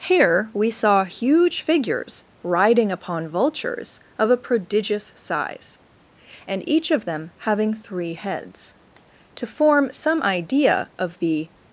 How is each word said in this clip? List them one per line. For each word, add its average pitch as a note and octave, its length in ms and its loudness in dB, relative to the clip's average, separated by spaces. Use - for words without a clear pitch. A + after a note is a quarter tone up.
Here A3 460 4
we G#3+ 200 0
saw G3+ 320 4
huge D4 580 2
figures A#3 600 -2
riding G3+ 500 4
upon E3+ 360 -6
vultures - 720 -2
of A3 140 2
a B3 60 6
prodigious G#3 800 -2
size, - 600 -6
and G3 220 -6
each D#4+ 240 0
of A#3 120 0
them D#3+ 340 -6
having G#3+ 360 0
three F3+ 400 -6
heads. D#3+ 600 -10
To - 120 -8
form C#4+ 440 2
some D#4+ 320 -2
idea F#3+ 760 0
of E3+ 200 -4
the D#3 320 -2